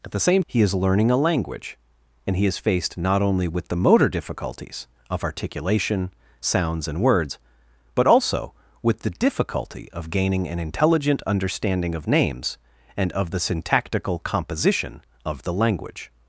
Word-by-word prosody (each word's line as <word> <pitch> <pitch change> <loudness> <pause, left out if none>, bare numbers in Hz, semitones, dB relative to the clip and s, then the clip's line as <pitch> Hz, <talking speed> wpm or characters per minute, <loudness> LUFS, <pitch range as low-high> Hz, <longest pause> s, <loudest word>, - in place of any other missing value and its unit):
At - - -13
the - - -2
same 185 +1 +4
he 115 - +2
is 100 -2 +3
learning 95 +4 +3
a 125 - +5
language, 145 - -1 0.5
and 95 - 0
he 100 +2 +2
is 95 -4 0
faced 90 -5 -1
not 95 +3 +2
only 95 -3 +1
with 90 +2 -5
the 90 - -3
motor 90 - +6
difficulties - - -7 0.2
of - - -3
articulation, 95 -1 -2 0.3
sounds 80 +4 0
and 80 +5 -4
words, 90 - +2 0.6
but - - +3
also - - +4 0.3
with - - +1
the - - -2
difficulty - - -2
of 85 -1 -9
gaining 95 0 0
an 85 +1 -5
intelligent 145 - +2
understanding 95 -2 -1
of 80 -3 -7
names 65 - +1 0.4
and 95 -3 -1
of 95 -3 -2
the 90 - -3
syntactical 85 -1 0
composition - - -1 0.2
of 75 -3 -6
the 85 - -3
language. 110 -2 -2
95 Hz, 160 wpm, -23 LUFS, 85-105 Hz, 0.6 s, motor